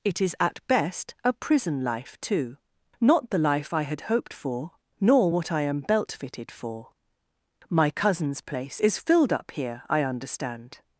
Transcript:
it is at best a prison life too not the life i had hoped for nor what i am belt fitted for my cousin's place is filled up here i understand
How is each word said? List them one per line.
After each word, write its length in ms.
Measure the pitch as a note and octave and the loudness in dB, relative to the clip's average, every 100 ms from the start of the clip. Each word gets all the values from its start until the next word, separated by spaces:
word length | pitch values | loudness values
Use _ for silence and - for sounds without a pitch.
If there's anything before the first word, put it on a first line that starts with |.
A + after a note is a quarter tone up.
it 160 | G3+ F3 | -4 -2
is 160 | F#3 - | -2 0
at 260 | F3 - - | -2 -2 0
best 460 | B3+ D#3+ - - - | 0 0 -6 -14 -2
a 80 | B3 | -2
prison 500 | B3 - D4+ F3 C#3 | -2 0 0 2 -2
life 340 | B2+ A#2 C3 - | -2 -4 -8 -16
too 360 | - G3 B2 C#3 _ _ _ _ | -4 -2 -2 -10 _ _ _ _
not 300 | A#3 E4 - | 4 4 2
the 80 | F3+ | 0
life 340 | D#3 C#3+ C#3+ | 2 0 -2
i 100 | D#3+ | -4
had 200 | C#3+ D3 | -4 -6
hoped 300 | - A3+ - | -2 -2 -2
for 400 | - C3+ B2 E3 _ _ _ | -10 -6 -6 -8 _ _ _
nor 320 | G3 C4+ F3+ | 4 6 4
what 200 | F3 E3 | 0 -2
i 120 | D#3+ | -2
am 180 | D3 C#3+ | 0 -2
belt 300 | C#3 G#3+ - - | 0 0 0 -10
fitted 320 | B2+ - A#2 | -12 -10 -14
for 400 | - A#2+ A2+ A2+ _ _ _ _ _ _ _ _ | -10 -10 -10 -14 _ _ _ _ _ _ _ _
my 200 | E3 D3+ | 2 2
cousin's 500 | - G#3 F3+ D3 C#3 | 2 0 0 -2 -4
place 380 | - C3 C#3 - | -8 -8 -8 0
is 200 | G#3+ - | 0 0
filled 340 | - E4+ C4 | 2 4 4
up 200 | C#3+ - | 0 -4
here 320 | - B2+ A#2 - | -6 -6 -6 0
i 140 | D3+ | 0
understand 760 | C#3 B2+ C3 - C3 A#2 A#2+ - _ | 2 -2 -6 -6 -6 -6 -14 -20 _